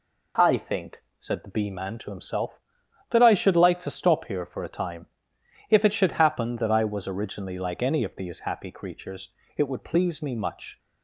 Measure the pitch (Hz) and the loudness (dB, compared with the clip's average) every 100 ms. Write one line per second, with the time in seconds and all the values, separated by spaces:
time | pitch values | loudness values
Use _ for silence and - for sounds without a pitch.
0 | _ _ _ - 175 123 - 98 87 - | _ _ _ 2 4 4 0 -4 -4 -16
1 | _ _ - 98 101 110 104 92 95 110 | _ _ -4 -4 -2 -4 -2 -4 -6 -8
2 | - 95 - 104 120 - _ _ _ _ | -8 -6 -4 -2 -4 -8 _ _ _ _
3 | _ 233 233 208 196 170 175 175 - - | _ 6 6 6 4 6 4 4 -4 0
4 | 180 160 - 95 87 - 87 - 92 85 | 2 2 0 -6 -6 -8 -8 -4 -6 -6
5 | - _ _ _ _ _ _ 208 214 - | -14 _ _ _ _ _ _ 4 4 2
6 | 185 - 160 - 117 120 110 110 107 101 | 0 4 2 2 -4 -2 2 2 2 -2
7 | 95 95 104 - 95 92 92 87 127 156 | -4 -4 -4 -6 -6 -4 -4 -2 -2 0
8 | 101 - 92 87 - 87 90 - 95 85 | -2 -4 -6 -6 -6 -6 -8 -10 -10 -10
9 | - 95 - _ _ - 135 127 - 170 | -10 -10 -12 _ _ -4 -2 -2 -2 0
10 | 180 156 147 117 90 - - - _ _ | 0 -2 -4 -2 -4 -6 -16 -16 _ _